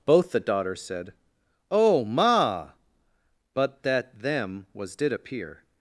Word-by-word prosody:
Both 175 +1 +5
the - - +1
daughters 95 -2 -3
said 90 0 -10 0.6
"Oh, 210 - +5
Ma!" 230 - +3 0.8
but 135 +1 -2
that 130 -4 -2
"them" 105 -9 -4
was 95 -2 -11
did 150 0 0
appear. - - -9
130 Hz, 125 wpm, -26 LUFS, 100-150 Hz, 0.8 s, Both